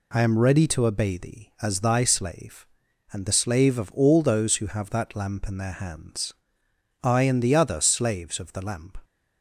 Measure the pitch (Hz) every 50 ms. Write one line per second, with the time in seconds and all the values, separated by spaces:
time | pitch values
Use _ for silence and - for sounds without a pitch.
0 | _ _ - 117 117 117 113 110 120 127 139 151 160 - - - 120 113 104 98
1 | 110 98 92 87 - - - 110 104 _ _ _ - 107 98 92 101 113 113 120
2 | 127 123 - - 98 85 78 - - - - - - _ _ _ _ _ _ _
3 | _ _ - 101 92 104 - - - 123 120 127 135 135 123 123 101 92 - 131
4 | 139 139 156 165 156 139 110 107 110 107 - - 110 101 - 107 101 - - 113
5 | 110 _ - 107 98 98 101 98 - 104 98 95 98 95 92 - 98 90 78 80
6 | 82 87 - - - - - _ _ _ _ _ _ _ _ _ _ _ _ _
7 | - 127 120 127 131 135 127 123 120 120 139 160 160 127 87 76 - - - -
8 | 120 117 107 90 85 82 - - 92 - - 98 - 107 101 80 82 - - -
9 | _ _ _ _ _ _ _ _